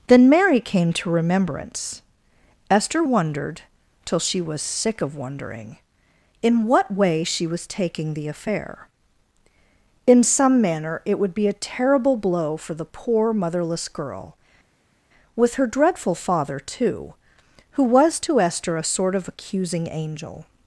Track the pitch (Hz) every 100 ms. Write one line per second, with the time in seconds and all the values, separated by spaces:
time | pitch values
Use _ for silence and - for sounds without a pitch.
0 | - 247 254 320 392 254 - 190 170 165
1 | 180 170 165 185 180 - - - - -
2 | _ _ _ _ _ _ _ 202 - 320
3 | 311 233 160 147 147 165 - _ _ _
4 | - 220 - 190 160 151 - - 220 220
5 | 143 151 127 139 104 113 110 151 _ _
6 | _ _ _ _ 226 233 220 302 370 196
7 | 190 160 165 - 170 170 - - 175 -
8 | 156 156 151 151 - 196 - - - _
9 | _ _ _ _ _ _ _ _ _ _
10 | - 247 233 - 262 254 196 160 156 160
11 | - 202 196 190 208 202 - - 254 277
12 | 254 247 196 175 156 156 - 160 160 -
13 | - 226 220 220 170 180 170 165 - -
14 | 139 95 90 _ _ _ _ _ _ _
15 | _ _ _ - 240 - 254 254 311 359
16 | 208 170 - 175 147 143 - - 226 107
17 | 69 - _ _ _ _ _ - 254 254
18 | 320 - - 277 175 - - 165 160 -
19 | 185 190 175 - - 190 180 170 165 156
20 | 156 151 156 - - _